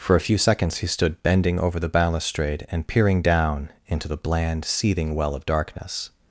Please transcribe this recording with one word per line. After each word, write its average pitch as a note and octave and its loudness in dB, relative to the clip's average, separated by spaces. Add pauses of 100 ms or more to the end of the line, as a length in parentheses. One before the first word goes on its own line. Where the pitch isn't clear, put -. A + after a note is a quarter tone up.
For F#2 4
a E2+ 4
few G#2 0
seconds F#2+ 2
he F#2 -4
stood E2+ -2
bending F2+ 2
over E2+ -2
the E2 -2
balustrade D#2+ 0
and E2 -2
peering G2 2
down D#2+ 2 (180)
into D#2+ -4
the D#2 -4
bland E2 -2
seething E2+ -2
well D2+ -2
of C2 -10
darkness. - -4 (200)